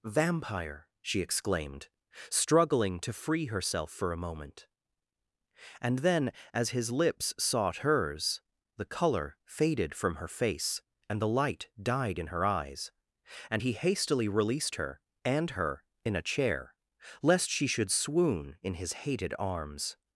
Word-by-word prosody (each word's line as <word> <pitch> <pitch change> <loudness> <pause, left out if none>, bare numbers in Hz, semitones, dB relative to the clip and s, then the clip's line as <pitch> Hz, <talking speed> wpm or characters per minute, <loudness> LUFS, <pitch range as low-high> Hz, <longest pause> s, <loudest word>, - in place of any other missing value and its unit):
"Vampire!" 110 - -1
she - - 0
exclaimed, 70 -2 -1 0.4
struggling 150 - +5
to 120 +7 -5
free 160 +7 -1
herself 100 - -2
for 90 - -2
a 85 +1 -5
moment; 80 -4 -10 1.1
and 125 +1 0
then 165 -6 +3 0.2
as 120 -2 +1
his 120 -1 -1
lips 160 +7 +2
sought - - +2
hers 75 +1 +2 0.4
the - - -5
color - - 0
faded 155 0 0
from - - -1
her - - -8
face - - 0 0.3
and 105 +1 -3
the 110 - +3
light 130 +5 0
died 125 -4 0
in 90 -2 -5
her 85 +3 -1
eyes, 75 -10 -1 0.6
and 110 0 0
he 125 -1 +1
hastily 145 - +2
released 110 +8 +1
her 70 - -5 0.2
and 155 +7 +2
her 70 -3 -2 0.2
in - - 0
a - - -1
chair - - 0 0.5
lest 175 +4 +6
she 145 - +2
should 110 -6 +1
swoon 115 - +2
in 95 0 -3
his 90 - -6
hated 135 -3 -2
arms. 80 -7 -4
110 Hz, 145 wpm, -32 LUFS, 90-145 Hz, 1.1 s, lest